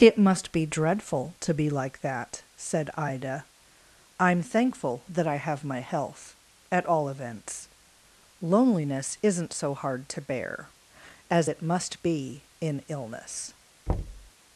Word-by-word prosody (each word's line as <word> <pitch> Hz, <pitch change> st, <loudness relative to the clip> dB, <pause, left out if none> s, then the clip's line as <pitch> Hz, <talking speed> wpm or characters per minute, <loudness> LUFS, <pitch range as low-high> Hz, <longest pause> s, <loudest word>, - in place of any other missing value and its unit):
"It 225 Hz, -1 st, +13 dB
must 190 Hz, -3 st, +6 dB
be 165 Hz, -2 st, +2 dB
dreadful 160 Hz, -1 st, 0 dB
to 170 Hz, -, +2 dB
be 150 Hz, -1 st, +2 dB
like 135 Hz, -2 st, -3 dB
that," -, -, -4 dB
said 155 Hz, -5 st, -2 dB
Ida. 135 Hz, -2 st, -3 dB, 0.7 s
"I'm 180 Hz, -1 st, +6 dB
thankful 220 Hz, -, +1 dB
that 175 Hz, -2 st, +1 dB
I 145 Hz, -, +1 dB
have 145 Hz, 0 st, -3 dB
my 135 Hz, -4 st, -4 dB
health, 125 Hz, -, -5 dB, 0.4 s
at 180 Hz, -1 st, +4 dB
all 155 Hz, -5 st, +3 dB
events. 120 Hz, -6 st, -8 dB, 0.7 s
Loneliness 170 Hz, -, +4 dB
isn't 180 Hz, -6 st, +3 dB
so 145 Hz, -3 st, -1 dB
hard 135 Hz, -1 st, -4 dB
to 165 Hz, -, -6 dB
bear, 135 Hz, -4 st, -5 dB, 0.6 s
as 170 Hz, -3 st, +5 dB
it 155 Hz, +2 st, -2 dB
must 175 Hz, +3 st, -1 dB
be 145 Hz, -5 st, -2 dB
in 150 Hz, -5 st, -2 dB
illness." 135 Hz, -8 st, -7 dB
155 Hz, 130 wpm, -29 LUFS, 135-175 Hz, 0.7 s, It